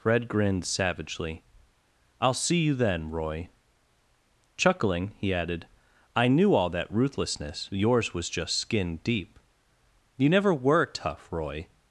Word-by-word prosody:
Fred 115 +1 +2
grinned 100 -5 0
savagely. 80 -1 -3 0.7
"I'll 125 +2 +3
see 160 +7 +2
you 150 -1 +3
then, 90 - -1
Roy." 80 +1 -6 1.1
Chuckling, 105 - +2
he 100 -3 -1
added, 85 -2 -3 0.5
"I 120 +1 +5
knew 175 +11 +6
all 90 -1 +2
that 85 -1 -4
ruthlessness 130 +7 -2
yours 110 +2 +2
was 85 0 -5
just - - -2
skin 90 -7 -1
deep. 115 -7 -3 0.8
You 135 - +4
never 195 +3 +5
were 145 +4 +4
tough, - - -7
Roy." 80 0 -6
105 Hz, 130 wpm, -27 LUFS, 85-130 Hz, 1.1 s, knew